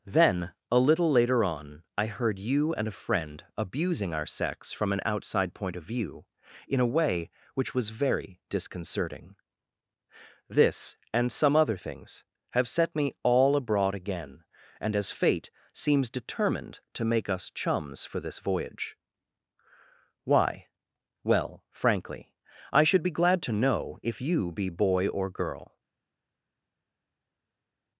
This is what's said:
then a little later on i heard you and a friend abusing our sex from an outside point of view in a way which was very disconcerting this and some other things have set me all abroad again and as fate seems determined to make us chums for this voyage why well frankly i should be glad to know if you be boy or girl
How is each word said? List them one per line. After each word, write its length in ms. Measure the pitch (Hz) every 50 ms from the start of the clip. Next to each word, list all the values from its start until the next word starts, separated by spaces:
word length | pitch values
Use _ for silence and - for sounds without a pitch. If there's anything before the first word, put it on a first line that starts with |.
| _
then 460 | 101 98 156 170 123 92 90 87 87 _ _ _ _
a 80 | 123 127
little 320 | 127 139 160 165 175 160
later 320 | 143 123 120 117 127 120 104
on 400 | 90 80 73 73 73 73 78 _ _ _
i 100 | - 107
heard 320 | 110 104 - 123 113 104 95
you 340 | 98 117 135 143 151 156 165
and 140 | - 107
a 100 | 107 98
friend 460 | - - - 113 87 80 76 76 73 - _ _
abusing 560 | - 107 92 - 156 170 185 170 110 101 87 82
our 120 | 78 76
sex 460 | - - - 90 76 73 _ - -
from 200 | - - 107 98
an 100 | 101 98 -
outside 480 | - 107 104 - - - 104 95 90 _
point 220 | - 104 92 87
of 80 | 90 78
view 420 | 87 117 123 101 73 73 76 - _ _ _ _ - - - -
in 120 | - 135 127
a 140 | 127 120 123
way 360 | 160 165 123 92 87 82 - _ _ _ _ _
which 220 | 135 127 - -
was 160 | 127 117 107
very 480 | 110 113 139 135 110 80 - - - _ _ _
disconcerting 840 | - 95 - - - 87 82 - - 101 90 76 - 69 76 90 101 _ _ _ _ _ _ _ _ _ _ _ _ _ _ _ - - - - - _ _ _
this 480 | 104 139 139 87 - - - - - _ _ _ -
and 180 | 120 123 123
some 240 | - - 156 143 147
other 220 | 156 156 123 104
things 480 | 87 - 80 69 69 - - - - _ _ _ _ _ _
have 180 | - 123 127
set 260 | - - - 165 - _
me 200 | 156 147 139 - _ -
all 320 | 123 120 127 131 139 143
abroad 400 | 143 123 110 107 101 98 98 95
again 480 | 98 90 101 95 87 78 69 69 80 _ _ _ - - - - -
and 120 | - 107 101
as 160 | 104 101 -
fate 380 | - - 185 165 104 85 - - _ _ _ _
seems 380 | _ - - 151 147 139 131 -
determined 680 | - 127 - - - - 214 190 117 73 65 52 - - _ _ _
to 120 | - 117
make 240 | 113 117 113 - -
us 220 | 95 92 - -
chums 520 | _ - - 175 147 101 78 71 69 - -
for 160 | - - 92
this 200 | 76 82 - -
voyage 580 | - 104 95 87 73 - - - - - - _ _ _ _ _ _ _ _ _ _ _ _ _ _ _ - - - _ _ _ _ _ _ _ _
why 440 | 123 143 127 85 - - - - _ _ _ _ _ _ _ _ _ _ _ _
well 400 | 110 110 90 73 - 87 90 _ _
frankly 600 | _ - - 120 107 95 - - 76 - - _ _ _ _ _ - - - -
i 120 | - 151 156
should 200 | 156 - 180
be 80 | 151 180
glad 320 | 151 - 170 175 185 175
to 100 | - -
know 460 | 110 104 120 135 110 78 71 73 78 -
if 200 | - 113 113 -
you 300 | 123 151 180 143 95 87
be 180 | 82 104 98 95
boy 380 | 85 87 104 98 92 92 92 98
or 220 | - 98 95 98
girl 440 | 92 - 90 80 69 71 78 - _ _ _ _ _ _ _ _ _ _ _ _ _ _ _ _ _ _ _ _ _ _ _ _ _ _ _ _ _ _ _ _ _ _ _ _ _ _ _ _ _ _ _ _ _